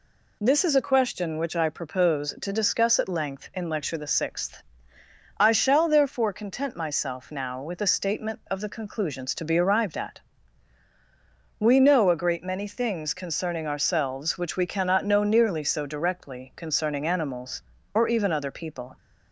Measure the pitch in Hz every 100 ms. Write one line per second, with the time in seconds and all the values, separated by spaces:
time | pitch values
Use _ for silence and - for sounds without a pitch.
0 | _ _ _ _ 208 294 359 269 - 262
1 | 254 - 165 156 165 170 160 - 165 190
2 | 175 147 147 - - 202 208 - 233 -
3 | - 170 147 139 - 185 175 156 - 160
4 | 147 - 139 - - - - - - -
5 | - - _ - 208 220 - 285 330 302
6 | 277 - 220 - 202 - 269 - 156 147
7 | 139 131 - 147 131 127 147 175 202 -
8 | 196 214 214 220 _ 190 208 226 208 -
9 | 175 135 127 - 156 165 180 214 202 131
10 | 101 - _ _ _ _ _ _ _ _
11 | _ _ _ _ _ _ 214 262 262 277
12 | 190 165 175 170 185 185 202 - 240 175
13 | 156 - 175 - 180 170 156 147 - 170
14 | 135 135 156 - 175 - 180 202 180 185
15 | 202 208 208 226 226 160 147 160 143 147
16 | 170 180 - 127 131 - 160 - 151 143
17 | 156 180 147 123 123 - _ - _ 220
18 | 233 233 202 156 139 - 160 147 127 -
19 | _ _ _